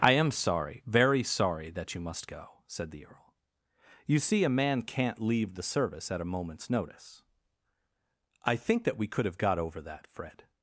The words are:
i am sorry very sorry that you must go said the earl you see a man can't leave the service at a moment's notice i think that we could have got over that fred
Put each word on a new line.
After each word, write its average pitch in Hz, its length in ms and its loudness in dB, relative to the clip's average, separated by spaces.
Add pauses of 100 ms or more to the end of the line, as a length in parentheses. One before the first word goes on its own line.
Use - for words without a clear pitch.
i 127 100 8
am 151 180 4
sorry 82 540 -2
very 123 380 4
sorry 80 480 0
that 87 240 -8
you 87 60 -6
must 85 260 -6
go - 420 -16
said 82 240 -8
the 76 140 -14
earl - 300 -20 (720)
you 147 140 4
see 208 240 4
a 156 60 4
man 135 320 2
can't 123 380 -2
leave 110 360 0
the 92 80 -8
service - 460 -2
at 90 120 -2
a 85 40 -4
moment's 87 440 -6
notice - 540 -4 (1200)
i 120 120 2
think 233 300 -2
that - 120 0
we 107 100 -2
could 117 180 -2
have 92 120 -2
got 95 220 2
over 82 220 -6
that 76 260 -14
fred - 380 -16 (180)